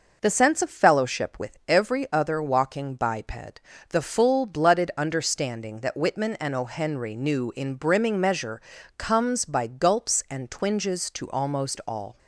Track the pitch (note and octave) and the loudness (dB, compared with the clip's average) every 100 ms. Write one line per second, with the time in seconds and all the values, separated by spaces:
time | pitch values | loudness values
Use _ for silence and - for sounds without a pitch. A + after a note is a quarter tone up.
0 | _ _ G#3 - C4 D#4+ F4 - F#3 C#3+ | _ _ 0 4 4 4 -4 6 8 8
1 | B2+ - G#2 - G#2 - - E3+ G#3+ B3+ | 2 -2 -6 -6 -12 -12 2 2 4 -4
2 | C4+ D#3+ D3+ D#3 D3+ C3 C3+ C#3 C#3 B2+ | 0 0 0 -2 0 0 0 -4 -8 -2
3 | A#2+ A2+ - A#2+ G#2 - _ - - F3 | -2 -2 -8 -12 -14 -18 _ -20 -4 -4
4 | - - A#3+ C4 A#3+ D#3+ E3 F3 F3 - | -2 2 4 4 0 2 4 4 2 -2
5 | D#3 D#3+ - - C3+ A#2 A2 A2 B2 - | -2 -2 -2 -2 -4 -4 -10 -6 -6 0
6 | F3 - A3 G#3+ D3+ C3 A#2+ E3 D#3 C#3+ | -2 0 -6 -4 -4 -4 -4 -4 -4 -2
7 | A2+ G#2+ C#3+ C#3+ A#2+ C3+ C3+ C3 D3+ G3 | -6 -4 -2 0 -2 -4 -6 -4 2 2
8 | A3+ G3+ F#3 F3 A2+ A2 - - - - | 2 2 0 0 -6 -10 -16 -20 -20 -12
9 | - A3+ A#3+ B3 - C#3+ A#2 B2+ E3+ A3 | 0 2 2 -2 -2 -2 -2 2 2 2
10 | - - - C3+ B2+ - G3+ G#3+ G3 F3+ | 0 -4 -4 -10 -10 -4 -2 0 -2 -4
11 | - - - C3 C#3 C#3 C3+ - - A2 | -6 -8 -6 -4 -2 -2 -4 -6 -6 -8
12 | G2+ A2+ | -8 -14